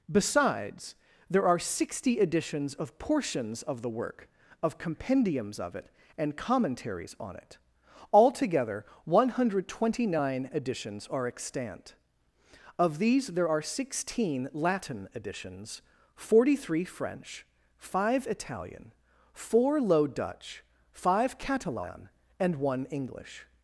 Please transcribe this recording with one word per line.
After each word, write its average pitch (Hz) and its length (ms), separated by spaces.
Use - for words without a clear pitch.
Besides 165 840
there 190 160
are 175 140
sixty - 600
editions 151 540
of - 260
portions 131 640
of 127 180
the 123 80
work, 113 400
of 160 140
compendiums 160 840
of 90 160
it - 140
and 147 200
commentaries 131 840
on 92 160
it. - 220
Altogether 165 720
one 214 240
hundred 214 380
twenty 226 500
nine 135 380
editions 117 560
are 127 180
extant. - 680
Of 160 200
these 240 300
there 175 200
are 156 140
sixteen 156 920
Latin 147 600
editions, 98 680
forty 254 400
three 175 280
French, - 640
five 233 480
Italian, 113 680
four 269 480
Low 160 280
Dutch, - 560
five 208 460
Catalan, 104 720
and 180 160
one 135 300
English. - 600